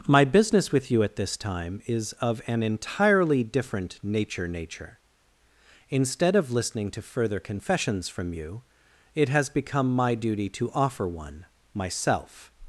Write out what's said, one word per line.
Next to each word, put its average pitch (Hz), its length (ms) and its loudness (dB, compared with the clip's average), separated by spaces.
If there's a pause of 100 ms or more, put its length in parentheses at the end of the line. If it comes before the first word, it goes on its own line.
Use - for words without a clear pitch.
My 143 180 8
business 190 460 4
with 135 180 2
you 113 140 4
at 101 120 -2
this - 220 -4
time 90 480 -6
is 113 280 -4
of 117 340 -4
an 117 160 0
entirely 156 800 2
different 110 580 -4
nature 104 460 -2
nature. 85 500 -10 (920)
Instead 139 460 2
of 156 160 2
listening 113 400 -2
to - 120 -10
further 104 360 -2
confessions 101 720 -2
from 87 240 -6
you, 82 300 -10 (520)
it 147 140 2
has 143 220 0
become 131 440 0
my 123 200 2
duty 110 360 -2
to 120 220 -4
offer 135 340 0
one 80 400 -8 (280)
myself. - 760 -4 (180)